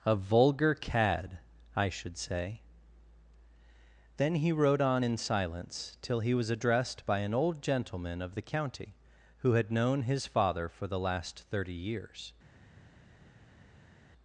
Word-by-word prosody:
"A 110 0 +4
vulgar 130 +10 +5
cad, 100 - 0 0.4
I 100 -1 +2
should 85 0 -9
say." 90 +5 -5 1.6
Then 145 +5 +2
he 165 +2 +2
rode 145 -3 +4
on 130 -2 +3
in 120 -1 +1
silence 95 -6 -3
till 120 -2 -2
he 120 +3 +1
was 120 -3 +1
addressed 115 +2 +1
by 100 -2 +1
an 100 +3 -2
old 160 +3 +1
gentleman 90 - -3
of 90 +3 -8
the 105 - -5
county 145 -9 -5 0.4
who 125 - +3
had 115 -1 +2
known 125 +4 +2
his 135 +2 -1
father 85 -3 +1
for 100 - -9
the 95 -2 -3
last 90 -2 -3
thirty 95 -4 -5
years. 95 - -8
115 Hz, 140 wpm, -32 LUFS, 95-130 Hz, 1.6 s, vulgar